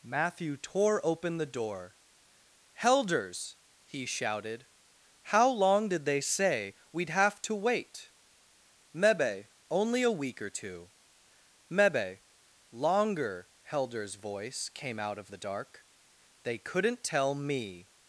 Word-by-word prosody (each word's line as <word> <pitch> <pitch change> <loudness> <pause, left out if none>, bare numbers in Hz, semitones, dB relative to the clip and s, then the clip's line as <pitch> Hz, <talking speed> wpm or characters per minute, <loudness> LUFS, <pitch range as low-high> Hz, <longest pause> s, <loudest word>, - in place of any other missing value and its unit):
Matthew 155 +3 -2
tore 210 +9 +2
open 165 +1 -1
the 155 - -1
door. 110 -10 -7 0.8
"Helders!" 195 - +2 0.3
he 135 -3 -8
shouted, 110 +1 -3 0.6
"how 225 +5 +6
long 205 -3 +4
did 170 -6 -1
they 140 -1 +2
say 140 - +2 0.2
we'd 170 +1 -3
have 200 +4 +4
to 220 - -1
wait?" 235 +4 -2 0.8
"Mebbe 115 - +3 0.2
only 220 +9 +2
a 240 -1 +5
week 140 - -5
or 100 - -6
two 90 -3 -10 0.8
mebbe 175 - +3 0.5
longer," 155 - 0
Helders' 120 - -4
voice 100 +4 -6
came 125 -6 -7
out 105 -1 -4
of 105 -3 -14
the - - -14
dark. - - -9 0.6
"They 120 -1 -3
couldn't 225 - -1
tell 140 -2 +1
me." 125 -11 -5
145 Hz, 120 wpm, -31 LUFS, -, 0.8 s, how